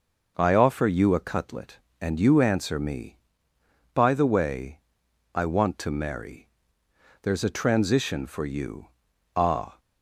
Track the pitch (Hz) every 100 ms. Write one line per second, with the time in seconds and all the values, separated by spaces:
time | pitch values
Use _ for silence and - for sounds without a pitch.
0 | _ _ _ - 87 98 131 - 117 87
1 | 101 87 - 95 - - - - _ _
2 | 85 80 110 151 120 92 - 76 73 65
3 | 55 _ _ _ _ _ _ _ _ -
4 | 120 139 139 104 76 65 67 76 _ _
5 | _ _ _ 87 85 90 104 - 85 73
6 | 76 62 55 - _ _ _ _ _ _
7 | _ _ 101 95 107 - 131 113 95 131
8 | - 73 65 - 73 69 62 53 - _
9 | _ _ _ 90 87 69 50 - _ _